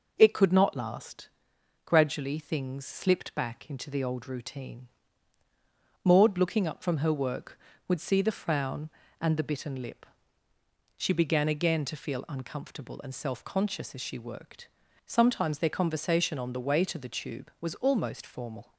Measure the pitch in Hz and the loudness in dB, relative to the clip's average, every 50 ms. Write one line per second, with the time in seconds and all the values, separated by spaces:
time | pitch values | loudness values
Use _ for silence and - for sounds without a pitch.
0 | _ _ _ - 220 214 - - 196 165 180 190 190 - - 139 117 110 117 127 | _ _ _ 8 8 8 10 4 4 6 8 6 4 4 2 -4 -6 -4 -6 -8
1 | - - - - - - _ _ _ _ _ _ _ _ _ _ _ - 175 160 | -12 -14 -16 -18 -20 -20 _ _ _ _ _ _ _ _ _ _ _ 6 6 6
2 | 156 147 - - 135 139 143 160 - - 165 143 135 131 131 139 135 - - - | 6 6 0 -6 -6 -6 -6 -6 -4 -4 -4 -4 -4 -4 -6 -8 -10 -12 -14 -2
3 | - 185 185 - - - _ 151 127 117 117 _ - - 139 127 - 143 135 143 | 2 2 2 2 0 -8 _ -4 -4 -4 -6 _ -10 -10 -10 -10 -8 -6 -4 -2
4 | 131 127 127 123 120 131 131 123 113 - - 139 131 123 120 120 127 123 _ _ | -2 -2 -4 -6 -6 -8 -8 -8 -8 -10 -10 -10 -10 -10 -12 -14 -16 -20 _ _
5 | _ _ _ _ _ _ _ _ _ _ _ _ _ _ _ _ _ _ _ _ | _ _ _ _ _ _ _ _ _ _ _ _ _ _ _ _ _ _ _ _
6 | _ 180 180 185 208 220 185 180 180 175 - 220 190 165 - - - 180 165 139 | _ 6 8 8 8 6 4 2 -2 0 0 -2 0 0 -4 -4 -2 -2 0 0
7 | 147 160 156 143 135 127 127 131 - - - _ - - - _ _ - 180 160 | 2 0 0 0 0 -2 -2 -4 -8 -14 -20 _ -20 -20 -20 _ _ -2 -2 -2
8 | - - 196 190 185 214 - - - - 156 143 139 131 139 147 151 156 _ - | 2 2 2 2 2 0 -2 -2 -2 -2 0 0 0 -2 -4 -6 -8 -10 _ -20
9 | _ _ _ _ 170 165 160 147 143 127 151 - - 147 135 131 123 117 - _ | _ _ _ _ 0 2 2 2 0 -2 -4 -4 -4 -6 -6 -6 -6 -8 -10 _
10 | - - _ _ _ _ _ _ _ _ _ _ _ _ _ _ _ _ _ _ | -20 -20 _ _ _ _ _ _ _ _ _ _ _ _ _ _ _ _ _ _
11 | - - 180 151 165 139 160 151 147 156 151 147 170 165 165 160 143 - 156 - | -2 0 2 2 2 2 2 2 2 2 0 2 2 2 2 2 -2 -4 -6 -8
12 | - - 135 123 - - 143 131 127 - - 147 139 - - - 123 120 123 - | -6 -6 -6 -6 -6 -6 -8 -8 -8 -8 -8 -10 -10 -8 -12 -14 -12 -10 -12 -10
13 | - 131 123 - - 139 127 - - - - 190 208 202 - - 123 - - 127 | -10 -10 -10 -6 -4 -4 -4 -4 -8 -4 -2 0 0 0 -2 -8 -10 -10 -10 -10
14 | - - - 120 113 120 113 - - _ - - - _ _ _ _ _ _ _ | -10 -8 -8 -8 -8 -8 -10 -10 -12 _ -20 -20 -20 _ _ _ _ _ _ _
15 | _ - - - 233 247 - - 180 156 151 - 170 156 - - 180 165 156 151 | _ -2 2 4 4 4 4 2 0 -2 0 0 -2 -2 0 0 0 0 0 -2
16 | - - 165 170 - - 160 135 123 123 120 127 123 139 143 165 185 - - 147 | 0 0 0 2 0 0 -4 -6 -6 -6 -6 -4 -2 0 2 2 2 0 -4 -8
17 | 123 123 - - - 127 120 117 - - _ _ - 165 165 - - 269 277 214 | -8 -8 -10 -8 -8 -8 -10 -10 -12 -16 _ _ -8 -8 -6 -2 0 0 2 2
18 | 135 113 117 - - - - - 123 117 113 104 - _ _ | 0 -4 -6 -10 -14 -14 -10 -10 -10 -8 -10 -12 -14 _ _